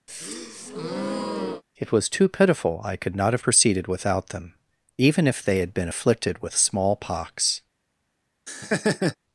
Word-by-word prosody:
It - - -9
was - - +3
too 195 - +3
pitiful, 175 - +2
I 95 -2 -5
could 95 - -6
not 100 +4 +1
have 125 - -2
proceeded 115 -7 +5
without 95 +1 -3
them, 85 -1 -12 0.4
even 150 +5 +4
if 130 - 0
they 95 -1 +1
had 90 -1 -3
been 90 -3 -4
afflicted 85 - -1
with - - -9
small 100 +1 +3
pox. 80 -3 -2
100 Hz, 130 wpm, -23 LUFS, 90-125 Hz, 0.4 s, proceeded